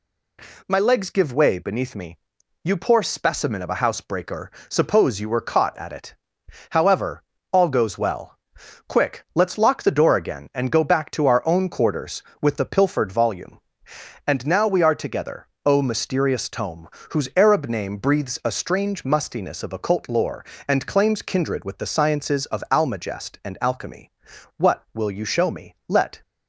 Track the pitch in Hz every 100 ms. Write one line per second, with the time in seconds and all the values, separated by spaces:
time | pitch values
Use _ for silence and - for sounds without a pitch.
0 | _ _ _ _ - - - 190 214 254
1 | 190 - 151 123 143 92 101 110 127 104
2 | 85 82 _ _ _ _ 160 190 - 233
3 | 180 - 180 160 143 101 87 92 120 110
4 | _ 92 87 82 95 - - - 143 214
5 | 165 98 107 113 - - 113 - 85 73
6 | - _ _ _ - - - 160 175 170
7 | 95 73 _ _ _ 185 175 131 110 -
8 | 101 67 - _ _ - - - _ 233
9 | 135 - _ 160 180 - 220 269 202 147
10 | 156 107 82 71 73 127 127 160 151 170
11 | 151 - 143 123 160 180 185 - 113 80
12 | 71 - _ _ 147 139 135 - 196 -
13 | 101 101 117 92 - - _ _ - -
14 | - - - 139 127 185 214 190 160 156
15 | 131 104 - - _ _ 147 143 135 113
16 | - 131 139 123 - - 98 82 82 -
17 | - 156 131 - 214 202 131 117 98 101
18 | 135 147 131 - 117 - - 190 202 202
19 | 135 151 - 117 90 78 98 92 - 175
20 | - 117 87 - - - - 135 - 196
21 | 214 214 - 185 143 87 95 - 107 -
22 | 151 147 - 143 131 107 - 139 151 95
23 | - - - - 101 92 123 127 - 64
24 | - _ _ - - _ 170 - _ 113
25 | 107 98 107 - 175 95 95 _ - 185
26 | - - _ _